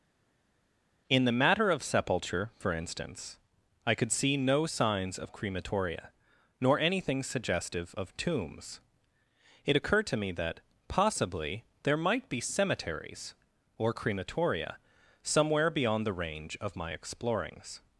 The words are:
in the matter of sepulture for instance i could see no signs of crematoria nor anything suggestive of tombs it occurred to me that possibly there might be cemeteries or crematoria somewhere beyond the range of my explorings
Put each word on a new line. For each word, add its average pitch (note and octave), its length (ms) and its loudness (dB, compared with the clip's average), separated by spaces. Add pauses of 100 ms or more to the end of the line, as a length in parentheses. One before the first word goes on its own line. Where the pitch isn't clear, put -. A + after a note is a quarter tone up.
(1080)
in C3 180 6
the A#2+ 140 4
matter G3 300 4
of D#3 140 0
sepulture F#2+ 720 0
for F#2 180 -2
instance - 680 -8 (460)
i A#2 80 4
could A2 180 0
see C#3 260 2
no C3+ 280 2
signs G2+ 540 0
of - 140 -10
crematoria F#2+ 760 -4 (500)
nor C3 200 6
anything D#3 420 0
suggestive F2+ 760 -2
of F#2+ 200 -8
tombs - 600 -4 (840)
it C#3+ 100 2
occurred G#3 320 2
to C3 100 -2
me G2 140 -2
that E2 300 -4 (260)
possibly G2 760 0 (180)
there D3 140 2
might F#3+ 320 0
be B2 100 -4
cemeteries - 960 -4 (440)
or A2+ 140 2
crematoria G2+ 840 -2 (480)
somewhere D3+ 460 4
beyond A2 360 2
the G#2 60 0
range D#2 480 -6
of G2+ 160 -6
my E2 160 -4
explorings - 920 -4 (180)